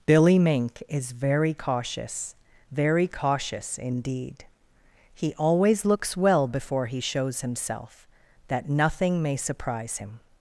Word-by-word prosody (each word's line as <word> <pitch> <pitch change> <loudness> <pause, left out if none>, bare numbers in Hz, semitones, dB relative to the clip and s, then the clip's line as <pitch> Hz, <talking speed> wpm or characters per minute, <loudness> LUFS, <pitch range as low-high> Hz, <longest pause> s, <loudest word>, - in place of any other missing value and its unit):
Billy 160 +4 +8
Mink 135 -9 +2
is 140 -4 -4
very 140 +5 +1
cautious, 120 - -5 0.4
very 155 +5 +3
cautious 140 -6 -3
indeed. 125 +1 -6 0.7
He 155 -3 -3
always 190 +7 +4
looks 205 -2 +1
well 180 -7 +4
before 130 +1 -3
he 125 +1 -6
shows 130 0 -2
himself, 120 -2 -6 0.4
that 125 +2 -3
nothing 160 +4 +2
may 140 -3 -1
surprise 125 -5 -4
him. 105 +3 -10
140 Hz, 120 wpm, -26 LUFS, 125-160 Hz, 0.7 s, Billy